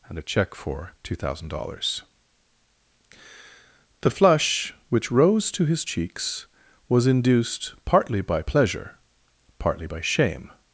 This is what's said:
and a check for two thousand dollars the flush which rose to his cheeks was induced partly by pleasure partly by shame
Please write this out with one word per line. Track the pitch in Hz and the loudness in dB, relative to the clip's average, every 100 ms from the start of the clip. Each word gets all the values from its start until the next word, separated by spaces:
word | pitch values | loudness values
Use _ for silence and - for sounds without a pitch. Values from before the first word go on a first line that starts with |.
| - | -12
and | 82 | -12
a | |
check | - 113 95 | -4 -2 -2
for | - 82 76 85 _ | -4 -8 -8 -10 _
two | - | -10
thousand | 85 73 71 80 | -6 -6 -6 -8
dollars | 78 - - - - - _ _ _ _ _ _ _ _ _ _ - - - - - _ _ _ _ | -8 -10 -6 -6 -8 -12 _ _ _ _ _ _ _ _ _ _ -20 -20 -20 -20 -20 _ _ _ _
the | 139 | -2
flush | - 190 156 - - - - _ | 4 4 6 2 -2 -6 -14 _
which | 117 - | -2 2
rose | 120 165 220 - | 4 4 4 -2
to | - | -2
his | 156 160 | 0 0
cheeks | - - 85 - - - - _ _ _ _ | -4 -4 -6 -6 -10 -10 -16 _ _ _ _
was | 123 | 2
induced | 123 131 127 120 117 - - - | 4 4 4 4 2 -6 -12 -12
partly | - 185 - 98 | 2 2 2 -4
by | 90 80 | 0 -2
pleasure | - 147 110 - - - _ _ _ _ _ _ | 2 2 2 0 -12 -20 _ _ _ _ _ _
partly | 82 80 | -4 -4
by | 78 80 | -8 -6
shame | - - 123 65 64 - _ | -4 0 0 -2 -14 -20 _